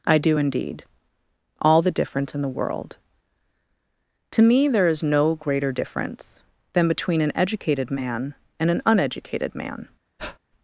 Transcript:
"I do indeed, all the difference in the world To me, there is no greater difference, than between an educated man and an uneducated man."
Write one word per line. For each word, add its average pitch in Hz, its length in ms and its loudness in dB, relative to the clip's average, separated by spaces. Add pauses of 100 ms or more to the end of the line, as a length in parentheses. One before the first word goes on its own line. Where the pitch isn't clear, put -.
"I 160 120 4
do 156 220 2
indeed, 139 460 -4 (760)
all 160 220 6
the 170 100 0
difference 139 420 -4
in 143 60 -6
the 139 80 -4
world - 480 -6 (1400)
To 226 100 4
me, 247 280 6
there 202 180 4
is 156 160 0
no 151 320 2
greater 139 380 -2
difference, - 680 -8 (300)
than 170 160 2
between 160 320 0
an 151 160 0
educated 156 540 -2
man 131 440 -4 (240)
and 170 120 0
an 175 160 -2
uneducated - 680 -2
man." - 360 -10 (760)